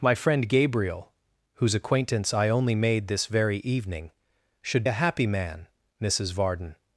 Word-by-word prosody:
'My 125 -1 +5
friend 140 -5 +1
Gabriel 125 -8 +1 0.4
(whose 115 -3 +2
acquaintance 115 -3 0
I 105 0 +2
only 120 +1 +2
made 110 -1 +1
this 100 0 0
very 110 -2 +1
evening) 95 -9 -5 0.5
should 130 - 0
a 130 - +2
happy 165 -4 +1
man, 90 -5 -4 0.3
Missus 100 -3 0
Varden. 90 -4 -3
110 Hz, 145 wpm, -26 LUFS, 95-125 Hz, 0.5 s, My